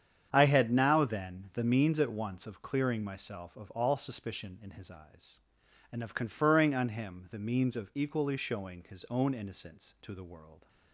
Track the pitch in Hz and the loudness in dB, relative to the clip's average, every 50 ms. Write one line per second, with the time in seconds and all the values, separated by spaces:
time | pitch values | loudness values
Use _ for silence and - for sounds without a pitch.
0 | _ _ _ _ _ _ - 139 143 139 147 135 120 113 120 127 131 139 151 160 | _ _ _ _ _ _ 6 6 8 8 8 6 6 6 4 4 6 6 6 4
1 | 147 117 110 101 92 92 90 92 98 98 - 120 117 117 123 131 143 160 156 156 | 4 2 0 -4 -4 -8 -10 -12 -14 -8 -6 -2 2 4 4 6 4 4 4 2
2 | 147 120 110 104 110 101 92 87 - 113 95 - - - - 135 131 127 117 110 | 0 0 0 -4 -6 -6 -8 -10 -12 -14 -14 -14 -8 -2 0 0 2 2 0 -2
3 | 104 98 95 95 - - 104 90 87 87 - - 110 95 - 117 120 127 143 139 | -4 -6 -6 -8 -10 -10 -10 -10 -12 -14 -12 -14 -14 -10 -4 0 2 2 0 0
4 | - - 117 - _ 120 113 - - 98 92 101 107 98 - - 90 - 90 78 | -2 -8 -8 -6 _ -8 -8 -8 -10 -12 -14 -14 -14 -14 -14 -14 -14 -14 -16 -16
5 | 78 73 - - - - - - _ _ _ _ _ _ _ - _ _ - 117 | -18 -20 -20 -18 -18 -18 -18 -18 _ _ _ _ _ _ _ -20 _ _ -8 -6
6 | 117 104 - - 120 107 - - 151 151 156 160 156 151 139 127 123 120 107 113 | -6 -6 -4 -4 -4 -4 -2 2 4 6 6 6 6 4 4 2 0 0 -2 -4
7 | 113 95 90 90 92 90 - 104 104 113 120 127 131 127 117 120 101 - _ 143 | -6 -8 -10 -14 -14 -12 -8 -6 -4 0 2 2 2 2 0 -4 -8 -6 _ -4
8 | 147 147 - 156 147 143 139 131 - - 120 104 95 92 90 87 87 - 101 92 | -4 -2 0 -2 0 0 -2 -2 -2 -4 -4 -4 -4 -8 -10 -12 -14 -14 -14 -14
9 | - - 120 127 131 139 131 117 104 98 95 - - - - - - - - _ | -10 -4 0 2 2 2 2 -2 -6 -8 -8 -10 -12 -12 -16 -16 -18 -20 -18 _
10 | - - 101 92 92 85 87 82 78 78 78 82 - _ _ _ _ _ | -12 -12 -10 -10 -10 -12 -14 -16 -18 -20 -20 -20 -20 _ _ _ _ _